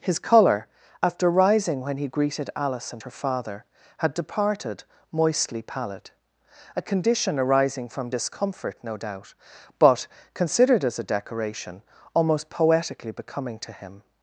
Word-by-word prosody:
His 180 -4 0
colour, 195 - +6 0.4
after 175 0 +2
rising 185 -4 +4
when 140 +1 -4
he 145 0 -3
greeted 145 +1 -2
Alice 130 -5 -4
and 115 - -12
her 125 - -12
father, 120 -4 -5 0.3
had 160 -4 0
departed, 175 - -3 0.3
moistly 160 -8 +1
pallid; 100 -3 -8 0.7
a - - -2
condition 200 - +1
arising 135 -1 +2
from 125 0 -7
discomfort, 185 - -4
no 115 -2 -6
doubt, 100 -2 -10 0.4
but, - - +6 0.3
considered 240 - +4
as 120 -2 -1
a 115 - -4
decoration, 105 -2 -5 0.3
almost 155 -2 +2
poetically 160 -8 +1
becoming 120 -2 -8
to 115 - -9
him. 100 -1 -16
135 Hz, 135 wpm, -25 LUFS, 115-170 Hz, 0.7 s, colour